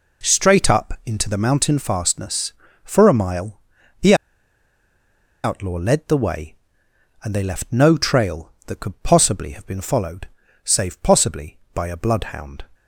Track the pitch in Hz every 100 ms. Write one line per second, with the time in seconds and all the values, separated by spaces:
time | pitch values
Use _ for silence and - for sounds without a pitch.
0 | _ _ - - 190 196 - 110 - -
1 | - 110 - 101 113 139 - 147 - 95
2 | 87 - 101 - - _ _ _ - -
3 | 214 123 92 90 104 - _ _ _ _
4 | 185 196 _ _ _ _ _ _ _ _
5 | _ _ _ _ 117 - 95 87 95 151
6 | - 151 101 78 78 _ _ _ _ _
7 | _ _ 110 101 95 90 - 120 151 160
8 | - 135 101 80 - _ - 107 107 -
9 | - 170 - 98 76 - - 95 - 135
10 | 85 90 - _ _ _ - - 92 -
11 | - 190 - 80 73 _ _ 95 87 85
12 | 113 113 - - 73 71 - _